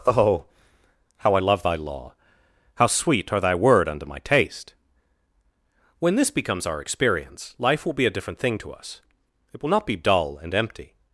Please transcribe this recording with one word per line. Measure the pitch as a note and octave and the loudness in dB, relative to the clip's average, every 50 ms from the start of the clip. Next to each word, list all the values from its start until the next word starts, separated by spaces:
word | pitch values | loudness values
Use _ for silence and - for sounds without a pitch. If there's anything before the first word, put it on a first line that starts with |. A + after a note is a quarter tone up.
| - | 2
'Oh, | B2+ A#2 B2 G#2 G#2+ G2 D#2 - _ _ _ _ _ _ _ _ _ _ _ _ _ _ | 2 4 4 4 4 2 0 -4 _ _ _ _ _ _ _ _ _ _ _ _ _ _
how | _ - G#2+ G2 | _ 2 2 2
I | F#2+ | 4
love | F#2+ G2 G2+ F#2+ - | 4 4 2 2 2
thy | F2+ E2+ | -2 -2
law!' | D#2 D#2 D2 C#2+ C2+ B1 - _ _ _ _ _ _ _ _ _ _ _ _ _ | -2 -6 -10 -10 -12 -14 -18 _ _ _ _ _ _ _ _ _ _ _ _ _
'How | - B2 | 0 2
sweet | A2+ - - - F3 C#3+ G2 - - | 2 2 0 0 0 0 0 -2 -2
are | G#2+ G2+ | -2 0
thy | F2+ F#2 F2+ | 0 0 0
word | F2 G2+ C3 B2 G2 E2 | 2 4 6 6 6 4
unto | D2+ D2+ C#2+ D#2+ | 0 -4 -8 -10
my | D2 C#2+ C#2 | -12 -14 -14
taste!' | _ - C#3+ C#3 F#2 - - - - - _ _ _ _ _ _ _ _ _ _ _ _ _ _ _ _ _ _ _ _ _ _ _ _ _ _ | _ 0 2 2 2 0 -6 -18 -20 -20 _ _ _ _ _ _ _ _ _ _ _ _ _ _ _ _ _ _ _ _ _ _ _ _ _ _
When | E3 F3 F#3+ | -2 0 2
this | B3+ C#4+ - | 2 0 0
becomes | - - - - G2+ F2+ - | -2 -4 -2 -2 -4 -4 -4
our | F2 D#2 D2 | -6 -6 -8
experience, | C#2+ - - _ C3 A#2+ F#2+ D#2 C#2 C#2 C#2 - - - - _ | -8 -10 -4 _ 0 0 0 0 -4 -10 -18 -18 -18 -18 -10 _
life | A#2 B2 D3+ D3 - | 0 0 0 0 -2
will | E3 C#3+ | -6 -2
be | C#3 C3 | 0 0
a | A2 | 0
different | F#2 G2+ - - F2 _ | 0 -2 -8 -8 -8 _
thing | - B2 A2+ G2+ | -4 -2 -2 -4
to | - D2 | -8 -14
us; | C2 - - - - - _ _ _ _ _ _ _ _ _ _ - | -16 -16 -18 -18 -18 -20 _ _ _ _ _ _ _ _ _ _ -16
it | - | -10
will | - D3 | -2 0
not | F#3+ G#3+ G#3 | 0 0 0
be | - A2 | -4 -8
dull | F2 - G#2+ G2 F2+ D#2 C#2+ D2 D2 | -2 2 4 4 4 2 -2 -8 -10
and | D#2+ E2+ F2+ | -8 -2 -2
empty. | G#2 A2+ A2+ - - D#2 _ _ _ _ _ | -2 -2 -2 -8 -18 -20 _ _ _ _ _